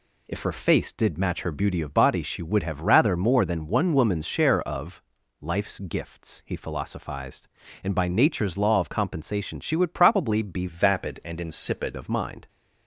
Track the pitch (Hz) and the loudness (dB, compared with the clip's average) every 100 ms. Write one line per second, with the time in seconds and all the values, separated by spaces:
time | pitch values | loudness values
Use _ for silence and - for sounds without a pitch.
0 | _ _ - - - - - 143 - - | _ _ -10 -4 -4 -2 2 4 2 0
1 | 110 78 95 85 87 76 101 87 76 92 | 0 2 -2 0 -4 0 0 0 0 2
2 | 131 110 78 - 82 104 80 73 87 135 | 4 2 -4 -6 0 0 0 -4 4 4
3 | 123 87 104 131 85 85 78 113 180 139 | 6 2 4 4 2 0 0 0 2 2
4 | 117 85 76 - 151 98 - 69 80 - | 2 0 -2 0 2 2 0 -6 -6 -14
5 | _ _ _ _ 76 92 104 - 95 82 | _ _ _ _ -2 -2 -2 -8 -4 -4
6 | - - - - _ 85 - 76 71 78 | -6 -14 -14 -14 _ -6 -4 -4 -4 -8
7 | - 69 65 - - _ - - 95 92 | -8 -8 -8 -12 -20 _ -20 -8 -2 0
8 | 90 92 151 - 101 85 104 107 85 - | 2 4 2 2 -2 0 2 2 2 -2
9 | 98 85 - 104 - 120 - 165 180 - | -2 -4 -4 -4 -4 -8 -4 0 0 4
10 | 175 208 127 107 104 90 90 82 98 95 | 4 4 0 0 0 -4 -4 2 2 2
11 | 78 71 85 82 82 - - - 67 65 | -4 -8 -8 -6 -2 -2 -2 -2 -4 -6
12 | - 113 65 - - _ _ _ | -4 -4 -4 -10 -18 _ _ _